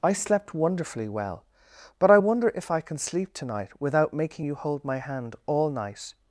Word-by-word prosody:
"I - - +5
slept 205 -1 0
wonderfully 160 -8 -1
well, 100 -4 -6 0.6
but 190 - +6
I 205 - +13
wonder 220 +3 +5
if 180 -2 -7
I 165 - +2
can 160 0 -9
sleep 180 +6 -3
tonight 105 -8 -7
without 155 +2 +2
making 155 +1 -4
you 145 0 -3
hold 145 -1 -5
my 130 -1 -2
hand 130 -4 -8
all 150 +1 +2
night?" 105 -6 -8
155 Hz, 190 wpm, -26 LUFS, 130-180 Hz, 0.6 s, I